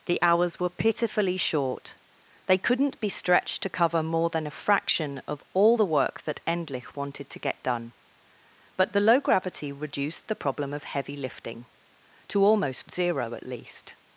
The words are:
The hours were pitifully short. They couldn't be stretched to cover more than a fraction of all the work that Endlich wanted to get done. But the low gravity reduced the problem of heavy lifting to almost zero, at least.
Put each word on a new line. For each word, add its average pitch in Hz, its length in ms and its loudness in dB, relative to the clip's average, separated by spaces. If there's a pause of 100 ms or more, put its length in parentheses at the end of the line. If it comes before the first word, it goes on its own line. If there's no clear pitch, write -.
The 175 180 0
hours 170 360 2
were 180 240 -2
pitifully 214 540 0
short. 135 600 -2 (500)
They 190 100 6
couldn't 247 420 0
be 208 100 -2
stretched - 520 0
to 190 80 -4
cover 165 320 2
more 165 300 0
than 156 160 -2
a 147 40 -6
fraction - 760 0
of 147 160 -6 (100)
all 220 240 6
the 196 160 2
work 139 300 2
that - 260 -4
Endlich 156 480 -4
wanted 139 340 -6
to - 100 -10
get - 240 -4
done. 120 280 -2 (840)
But 185 180 2
the 202 60 2
low 220 200 6
gravity 185 520 0
reduced 143 560 -6
the - 140 -4
problem 143 300 -2
of 147 120 -6
heavy 139 320 -4
lifting 123 500 -8 (640)
to 196 160 2
almost 196 480 2
zero, 143 420 0
at - 140 -10
least. - 480 -10 (200)